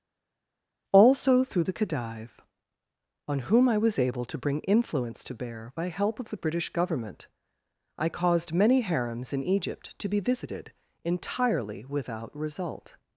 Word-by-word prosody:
Also 255 +5 +8
through 180 -10 0
the 190 - -2
Khedive, 120 - -5 0.9
on 145 -2 -2
whom 240 - +5
I 225 - +3
was 215 -5 +2
able 125 -1 0
to 155 +5 -7
bring 145 +3 -2
influence 165 - 0
to - - -7
bear 115 0 -9
by 170 +2 -3
help 200 +6 -1
of 245 - -8
the 215 - -5
British 170 0 -2
Government, 160 - -3 0.7
I 165 - 0
caused 170 -1 0
many 220 +9 +5
harems 125 - -3
in 135 -1 -2
Egypt 190 0 -2
to 205 - -3
be 205 +1 +1
visited, 250 +5 -4 0.3
entirely 170 - -1
without 130 -4 -6
result. 155 +3 -7
165 Hz, 145 wpm, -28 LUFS, 125-205 Hz, 0.9 s, Also